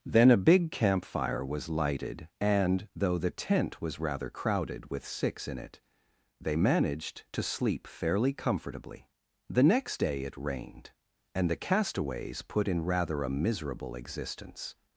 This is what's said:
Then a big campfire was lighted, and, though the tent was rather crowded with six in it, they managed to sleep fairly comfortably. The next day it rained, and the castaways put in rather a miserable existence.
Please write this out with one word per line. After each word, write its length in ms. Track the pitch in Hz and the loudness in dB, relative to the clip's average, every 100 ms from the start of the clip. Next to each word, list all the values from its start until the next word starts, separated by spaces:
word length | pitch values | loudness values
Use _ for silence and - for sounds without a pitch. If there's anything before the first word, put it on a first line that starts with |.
Then 260 | - 113 123 | 4 8 8
a 60 | 113 | 8
big 340 | 98 185 165 | 8 6 4
campfire 720 | - 107 95 - 80 65 60 | 2 2 2 0 -4 -2 -4
was 240 | 67 76 78 | -4 -4 -2
lighted, 580 | 78 73 69 58 57 78 _ | 0 0 -2 -6 -8 -14 _
and, 480 | 104 101 92 92 104 | 2 4 4 0 -2
though 220 | - 92 90 | -2 0 2
the 120 | 87 | -2
tent 520 | - - 196 85 - | -4 0 0 0 -2
was 180 | 82 73 | -6 -2
rather 300 | 78 69 67 | -4 -2 -6
crowded 600 | - 117 101 69 58 - | -4 -2 0 -2 -6 -6
with 160 | 69 | -8
six 420 | - - 127 - - | -6 -4 -4 -4 -8
in 100 | 65 | -8
it, 220 | 57 - _ _ _ _ _ _ | -10 -16 _ _ _ _ _ _
they 160 | 80 | -2
managed 680 | 76 104 175 92 76 - - - | 2 4 2 0 -2 -8 -14 -8
to 100 | - | -6
sleep 420 | - - 123 76 | -6 -2 -2 -2
fairly 480 | - - 82 98 131 | -8 -4 0 2 0
comfortably. 760 | 139 131 98 - 62 58 55 - _ _ _ _ | 0 -2 -2 -4 -10 -12 -16 -18 _ _ _ _
The 140 | 104 | 4
next 360 | 143 247 - - | 6 4 -2 -2
day 240 | 87 69 | -2 -2
it 160 | 67 69 | -6 -6
rained, 540 | 71 65 55 55 - _ _ _ _ | -4 -4 -8 -16 -20 _ _ _ _
and 160 | 95 87 | 0 0
the 60 | 82 | 0
castaways 840 | - 202 208 - 71 62 53 - | 0 0 0 -2 -4 -6 -8 -10
put 260 | - 107 98 | -4 -2 0
in 160 | 87 | 0
rather 400 | 82 90 85 76 | 0 0 0 -2
a 60 | 67 | -2
miserable 680 | 69 92 98 76 58 65 62 | 0 0 -2 -6 -6 -8 -10
existence. 800 | 64 78 65 - - - - - _ | -10 -8 -8 -10 -14 -14 -14 -16 _